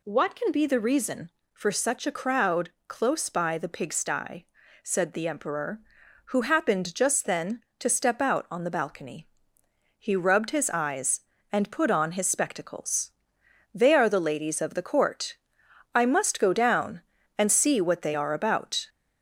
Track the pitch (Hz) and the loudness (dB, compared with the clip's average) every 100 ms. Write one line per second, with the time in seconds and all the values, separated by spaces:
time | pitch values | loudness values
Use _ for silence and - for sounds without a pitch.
0 | - 214 370 - 466 294 302 254 214 277 | 0 0 0 0 -2 0 0 0 2 0
1 | 214 - 170 _ _ _ 208 - 226 254 | 0 -8 -12 _ _ _ -2 -2 -2 -2
2 | 302 285 262 262 196 170 170 _ _ - | -6 -4 -2 0 2 0 -2 _ _ -2
3 | 226 311 - 185 165 165 175 - 170 - | 0 0 -2 -2 -2 -2 -6 -6 -4 -4
4 | - 147 - 175 _ _ - - - - | -4 -4 -6 -14 _ _ -20 -20 -4 -2
5 | 170 165 165 151 156 147 151 214 _ _ | -2 -2 -6 -6 -6 -6 -6 -8 _ _
6 | - _ - 262 233 320 320 196 170 - | -20 _ -2 -2 2 2 2 0 -2 0
7 | 262 - - 170 175 240 _ _ 247 - | 0 2 0 -2 -2 -8 _ _ -2 0
8 | 254 233 269 170 - 170 175 175 147 - | 0 0 0 0 -4 -8 -6 -4 -6 -8
9 | 135 143 - _ _ _ _ _ _ _ | -16 -16 -20 _ _ _ _ _ _ _
10 | - 190 180 196 220 311 262 170 147 135 | -2 0 4 4 2 -2 0 -2 -2 -2
11 | 131 - _ _ _ 208 202 - 311 175 | -4 -4 _ _ _ 0 0 0 2 4
12 | 156 185 180 - 165 - - - - - | 2 -2 -2 -2 -2 -4 -12 -12 -4 -4
13 | - _ _ _ _ _ _ 180 247 311 | -6 _ _ _ _ _ _ 4 6 8
14 | 220 196 156 151 156 156 160 - - 294 | 6 4 0 -2 -4 -4 -2 -4 0 2
15 | 202 - - - _ _ _ - _ 240 | 2 0 -12 -12 _ _ _ -20 _ 2
16 | 240 330 427 - 196 180 240 180 - 175 | 4 2 0 2 2 4 2 2 -2 -10
17 | _ _ _ - 208 - 294 262 170 170 | _ _ _ -2 2 4 4 2 2 0
18 | 156 147 147 151 220 185 - - - _ | 0 -2 -2 -2 0 0 -2 -8 -8 _
19 | _ _ | _ _